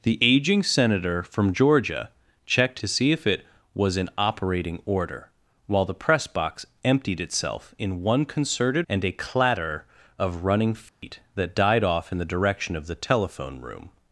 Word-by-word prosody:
The 115 -2 +1
aging 140 +12 +6
Senator 100 - +2
from 100 +2 0
Georgia 140 +7 +3 0.4
checked 125 +1 +3
to 105 - -5
see 125 +8 +3
if 160 0 0
it - - +1 0.3
was 95 -2 0
in 95 -2 -2
operating 95 -5 -2
order, 95 -5 -4 0.4
while 100 -2 +1
the 95 - -6
press 160 -3 +2
box - - -5 0.2
emptied 130 - +1
itself - - -4
in 95 -3 -5
one 120 +9 +2
concerted 145 +3 0
and 100 -1 -1
a 90 - -1
clatter 95 -11 -1 0.3
of 90 -2 -3
running 105 +4 +2
feet 110 0 -18
that 90 - -4
died 105 +1 +4
off 85 -2 -1
in 90 - -4
the 85 - -3
direction 95 +2 -1
of 75 0 -9
the 85 - -7
telephone 65 -4 -2
room. 60 - -14
100 Hz, 165 wpm, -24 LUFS, 90-125 Hz, 0.4 s, aging